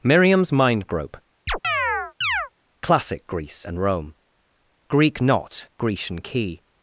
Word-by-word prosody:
Miriam's 185 +5 +6
mind 125 -8 +3
grope... - - -6 1.6
classic - - +1
Greece 80 -5 -6
and 85 +1 -8
Rome 90 -6 -2 0.8
Greek 145 -2 +3
knot.... 130 +1 +1
Grecian 100 -6 -3
key 105 -7 -5
115 Hz, 95 wpm, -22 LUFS, 90-140 Hz, 1.6 s, Miriam's